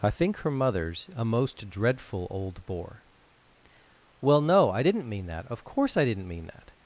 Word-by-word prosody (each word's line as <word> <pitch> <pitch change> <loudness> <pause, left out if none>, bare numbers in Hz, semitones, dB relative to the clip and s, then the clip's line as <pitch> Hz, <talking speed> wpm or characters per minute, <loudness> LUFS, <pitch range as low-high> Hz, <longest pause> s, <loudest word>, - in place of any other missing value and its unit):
I 105 - +5
think 175 - 0
her 155 - -1
mother's 95 - -1
a 115 - -3
most 115 -2 -1
dreadful 100 -2 -2
old 95 -1 -8
bore 90 -3 -9 1.2
well, 145 +2 +7
no, 180 +5 +6
I - - 0
didn't 195 - +2
mean 100 -3 -6
that 80 0 -8
of 120 -1 -9
course 275 -1 0
I 155 -5 +5
didn't 100 -7 -2
mean 85 -2 -10
that! - - -19
115 Hz, 185 wpm, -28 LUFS, 95-145 Hz, 1.2 s, well